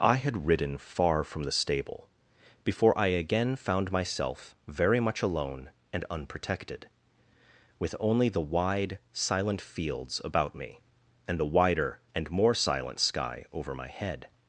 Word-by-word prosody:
I 115 +2 +8
had 130 - -2
ridden 70 -4 +2
far 80 -3 +2
from 75 +1 -7
the 70 - -4
stable, 70 0 0 0.6
before 110 0 +5
I 105 - +4
again 110 +9 +1
found 95 -6 -1
myself 90 -8 -2
very 115 - +3
much 110 -1 0
alone 70 -6 -2 0.2
and - - -3
unprotected, - - -6 0.9
with - - -3
only 115 +3 +4
the 90 - -1
wide, 95 +5 0
silent 100 0 0
fields 65 -6 -5
about - - 0
me, - - -11 0.5
and 85 - -1
the - - +1
wider 85 +2 +3
and 80 -2 -3
more 100 +7 +5
silent 70 - 0
sky - - +1
over 70 - -6
my 65 -1 -9
head. - - -7
90 Hz, 145 wpm, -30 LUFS, 75-105 Hz, 0.9 s, I